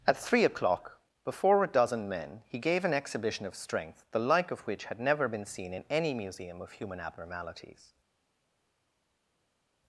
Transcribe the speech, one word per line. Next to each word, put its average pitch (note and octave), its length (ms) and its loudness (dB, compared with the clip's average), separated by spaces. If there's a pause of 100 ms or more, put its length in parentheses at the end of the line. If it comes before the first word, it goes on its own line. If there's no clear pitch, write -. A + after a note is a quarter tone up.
At - 100 4
three A#3+ 280 4
o'clock, - 520 2 (280)
before G3 380 4
a F#3 40 2
dozen A#2 420 2
men, E2+ 380 -6
he - 100 -8
gave F3 280 2
an E3+ 80 4
exhibition A2+ 520 -2
of F#2 80 -6
strength D#2+ 580 -6
the A2+ 80 0
like D#3+ 300 2
of B2 120 -6
which G2+ 240 -6
had G2+ 140 -8
never C#3 280 2
been A2 180 -4
seen F#2 300 -8
in F#2 180 -8
any D3+ 220 0
museum F2+ 480 -8
of F2+ 100 -10
human F#2 300 -8
abnormalities. E2+ 960 -10 (1900)